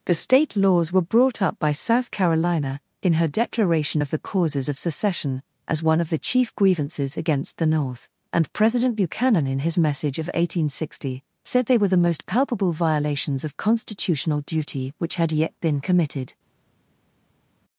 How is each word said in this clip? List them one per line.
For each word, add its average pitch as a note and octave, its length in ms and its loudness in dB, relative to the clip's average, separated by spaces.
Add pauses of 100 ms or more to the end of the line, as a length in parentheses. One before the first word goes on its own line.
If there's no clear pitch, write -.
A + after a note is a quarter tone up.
The F#3 100 0
State - 400 2
laws F3+ 360 2
were F3+ 120 2
brought A#3+ 400 2
up D#3+ 160 -2
by D3+ 140 0
South A#3+ 360 0
Carolina, E3 720 0 (220)
in E3+ 100 2
her D#3+ 140 2
declaration E3 720 0
of C#3+ 120 -2
the D#3 80 -2
causes D3 520 -2
of C#3 80 -4
secession, D3+ 640 -2 (260)
as D3+ 140 -2
one D#3+ 180 2
of E3 120 -2
the D#3 80 0
chief - 360 -2
grievances D3+ 640 0
against D3 400 -2
the E3 80 0
North; D3 420 0 (240)
and - 220 0
President A3+ 420 2
Buchanan, G#3 520 0
in C3+ 100 -2
his D#3 180 -2
Message D3 440 0
of D#3 160 -6
eighteen E3+ 340 0
sixty, C3+ 540 -6 (200)
said B3 220 0
they B3 140 2
were F#3+ 160 2
"the F3 100 6
most E3+ 220 0
palpable G3+ 480 0
violations D3 720 0
of D3 100 -8
constitutional F#3 880 -2
duty C#3+ 560 -4
which - 180 -4
had E3 160 0
yet D#3 300 0
been D3 180 0
committed." D3+ 540 0 (1500)